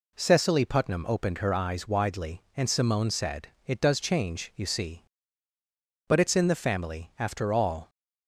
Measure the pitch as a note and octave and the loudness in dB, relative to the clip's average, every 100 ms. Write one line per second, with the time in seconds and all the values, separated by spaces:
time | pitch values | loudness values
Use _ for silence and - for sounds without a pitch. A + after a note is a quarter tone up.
0 | _ - - E3+ - D#3 B2 C#3 - F2+ | _ -8 4 6 6 2 2 0 0 -4
1 | E2 A2+ G#2 F2 G2+ F#2+ F#2 F2+ - G2+ | -2 -2 -2 -2 0 0 -2 -4 -2 0
2 | G#2 F#2 D#2+ E2+ _ - C3 - A#2+ G#2+ | 0 -2 -8 -10 _ -4 -2 0 2 2
3 | A2 - D#2+ D2 - _ - C3 D3 C#3+ | 0 -2 -4 -6 -12 _ -8 0 2 2
4 | - F3 F#2 E2 - - G2+ - E2+ E2 | 0 -2 -2 -6 -10 -8 -4 -4 -6 -10
5 | _ _ _ _ _ _ _ _ _ _ | _ _ _ _ _ _ _ _ _ _
6 | _ D#3 F3 F#3 F3 E3+ B2+ F#2+ E2 D#2+ | _ 2 4 4 2 2 0 -2 -4 -8
7 | E2 - A2 - G#2+ A2 G2 D#2+ - _ | -12 -6 -6 -2 0 2 2 -2 -10 _
8 | _ _ | _ _